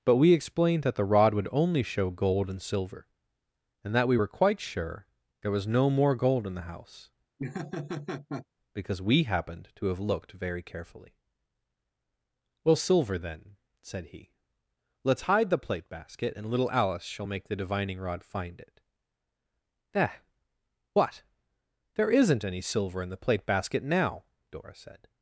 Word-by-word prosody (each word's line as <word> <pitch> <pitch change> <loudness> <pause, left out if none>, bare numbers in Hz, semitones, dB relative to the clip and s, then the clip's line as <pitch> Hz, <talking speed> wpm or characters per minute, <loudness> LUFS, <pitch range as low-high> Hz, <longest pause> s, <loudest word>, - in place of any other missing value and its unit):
But 125 - +6
we 160 +8 +9
explained 170 0 +2
that 130 -3 0
the 100 - 0
rod 105 +2 +6
would 100 -4 -2
only 155 0 +2
show 100 -3 -2
gold 95 +2 0
and 95 -1 -8
silver, 95 0 -5 0.8
and 100 - -7
that 120 0 +4
we 125 -1 +5
were 105 -3 +2
quite 195 - +2
sure 85 -3 -7 0.3
there 105 - -3
was 100 0 -2
no 125 +5 +4
more 140 0 +4
gold 125 -3 +1
in 95 - -7
the 85 -1 -9
house, 85 - -17 1.6
because 100 -1 -6
we 130 - +5
happened 85 - -4
to - - -6
have 90 -1 -2
looked 100 +1 -3
very 90 -2 -6
carefully. - - -15 1.5
'Well, 160 0 +7
silver, 155 - +2
then,' 90 +4 -12 0.3
said - - -9
he; - - -20 0.7
'let's 130 +7 +1
hide 205 0 +4
the 175 - +2
plate - - -5
basket, - - -7
and 105 +1 -9
little 125 0 0
Alice 95 -9 +1
shall 100 -1 -8
make 100 -2 -7
the 105 - -4
divining 100 -1 -3
rod 90 0 -7
find 90 -3 -8
it. - - -23 1.1
Eh! - - +2 0.8
what?' - - +2 0.7
'There 215 0 +2
isn't 225 - +5
any 90 -2 -5
silver 95 -1 -2
in 90 - -9
the 95 0 -12
plate 100 0 +1
basket 100 +2 0
now,' 170 +5 0 0.3
Dora - - -15
said. - - -21
105 Hz, 160 wpm, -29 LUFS, 95-135 Hz, 1.6 s, we